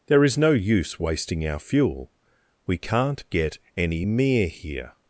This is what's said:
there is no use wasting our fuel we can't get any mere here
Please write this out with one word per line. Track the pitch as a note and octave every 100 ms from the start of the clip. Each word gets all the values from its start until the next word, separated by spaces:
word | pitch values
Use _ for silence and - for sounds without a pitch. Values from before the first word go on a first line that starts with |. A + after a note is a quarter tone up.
| _
there | D3
is | C#3+ C#3+
no | D#3
use | C3+ F#2+ G#2+ D#2+ -
wasting | E2 D#2+ - E2 D#2
our | D2
fuel | - C#3 A#2+ C2+ B1+ _ _ _ _ _ -
we | F2+
can't | - A2+ C#3 C#3 -
get | E2+ D#2 - _ -
any | E2+ E2
mere | G2 A2+ C3+ B2+ F2
here | - E2+ C2+ A#1+ _